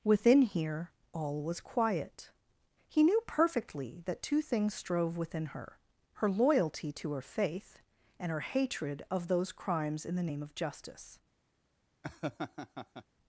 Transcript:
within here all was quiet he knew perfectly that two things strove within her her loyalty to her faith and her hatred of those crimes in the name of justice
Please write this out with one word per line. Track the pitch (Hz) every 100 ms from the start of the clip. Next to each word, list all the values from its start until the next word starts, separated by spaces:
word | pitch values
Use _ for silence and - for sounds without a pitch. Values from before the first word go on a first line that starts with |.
within | 214 208 233 277
here | 240 175 156 156 175 _ _
all | 165 151 147
was | 151 175
quiet | - - 226 180 - - - _ _ _ _ _ _
he | 302
knew | 311 440 466
perfectly | - 330 240 - 143 123 156 170
that | -
two | - 302
things | - 220 208
strove | - - 175 170 170
within | 165 165 156
her | 135 - - _ _ _
her | - 208
loyalty | 196 262 285 160 - 151
to | - 151
her | 143
faith | - - 180 175 - - _ _ _ _
and | 175
her | 156
hatred | - 262 262 - 143 143 -
of | 185 175
those | 180 185
crimes | - - 165 151 156 -
in | 180
the | 170
name | 143
of | 147 -
justice | 156 - - - - - _ _ _ _ _ _ _ _ 151 - 151 - 147 - - - 127 131 - _